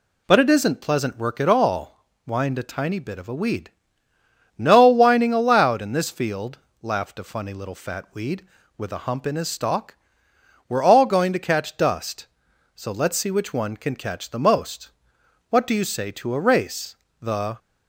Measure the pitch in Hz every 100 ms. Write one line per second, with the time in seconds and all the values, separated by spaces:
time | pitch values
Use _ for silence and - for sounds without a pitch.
0 | _ _ - 202 269 302 208 135 - 147
1 | 135 113 117 - 143 247 185 87 73 _
2 | _ _ - 117 139 131 - - 147 196
3 | 117 92 90 131 226 127 - _ _ _
4 | _ _ _ _ _ - 120 220 247 240
5 | 240 240 233 233 233 233 139 110 101 135
6 | 165 - 117 98 113 - _ _ 113 104
7 | 95 - 92 113 101 98 98 90 - 90
8 | - 107 117 185 _ _ _ - 104 87
9 | - 127 143 151 165 - 113 180 - _
10 | _ _ _ _ _ _ _ 123 147 247
11 | 262 190 185 180 - 156 156 - 151 85
12 | - - - _ _ _ _ - 117 101
13 | 147 - 202 190 196 127 107 107 147 123
14 | 110 87 - 117 170 214 82 - - _
15 | _ _ _ _ _ 247 247 214 196 -
16 | 101 - 120 127 202 233 95 - - _
17 | _ _ 113 104 104 113 _ _